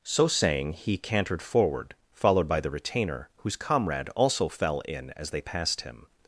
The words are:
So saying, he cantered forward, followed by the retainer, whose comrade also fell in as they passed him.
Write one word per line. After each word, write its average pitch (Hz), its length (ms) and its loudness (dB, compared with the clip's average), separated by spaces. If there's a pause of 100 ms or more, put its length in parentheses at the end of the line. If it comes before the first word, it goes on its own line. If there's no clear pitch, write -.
So - 240 4
saying, 76 460 2
he 98 240 -2
cantered 98 440 -2
forward, 78 540 0 (180)
followed 95 340 4
by 80 140 0
the 73 80 -4
retainer, 71 680 -4
whose - 200 -6
comrade 87 540 0
also 117 380 2
fell 76 320 -2
in 65 360 -10
as 78 140 -8
they 76 100 -4
passed - 420 -4
him. 58 260 -14 (180)